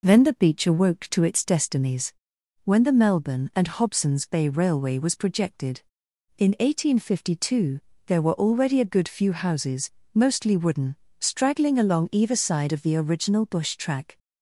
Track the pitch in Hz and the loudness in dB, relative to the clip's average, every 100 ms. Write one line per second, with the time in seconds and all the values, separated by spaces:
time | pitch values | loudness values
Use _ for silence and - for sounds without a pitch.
0 | 185 214 269 254 175 156 175 165 190 165 | 6 6 6 4 2 2 0 2 0 0
1 | - - 165 - - 170 - 139 131 127 | -4 -2 0 -2 -2 -2 0 -2 -2 -4
2 | - _ _ _ _ _ - 208 247 254 | -8 _ _ _ _ _ 0 2 4 4
3 | 214 180 139 127 135 - 170 - 233 - | 4 2 -2 -4 -4 -2 -2 0 -2 0
4 | 147 139 - 165 151 139 180 147 135 131 | -2 -2 -2 -2 0 0 0 0 -2 -2
5 | 160 - 196 202 190 - 135 131 _ _ | -4 -2 -4 -2 -6 -6 -8 -8 _ _
6 | _ _ _ _ 196 202 254 302 302 240 | _ _ _ _ 0 2 0 0 0 0
7 | - 175 - 165 - 254 156 135 - - | 0 -4 -2 -4 -2 0 0 -4 -12 -20
8 | - 170 160 - 208 233 262 269 214 196 | -2 0 0 0 0 2 2 0 2 0
9 | 170 - 196 170 185 156 135 131 - - | -2 -2 -2 0 -2 -2 -4 -6 -8 -14
10 | _ 214 262 262 220 190 165 151 135 143 | _ 0 2 0 0 0 0 0 -4 -6
11 | - _ - - 262 294 294 254 208 170 | -20 _ -8 -2 -2 0 0 2 2 2
12 | 165 208 220 247 - 156 143 156 160 156 | 0 0 0 0 -2 -2 -2 -2 -2 -2
13 | 156 165 - 208 220 170 156 - - 135 | -2 -2 0 -2 0 -4 -6 -8 -6 -8
14 | - - _ _ | -10 -20 _ _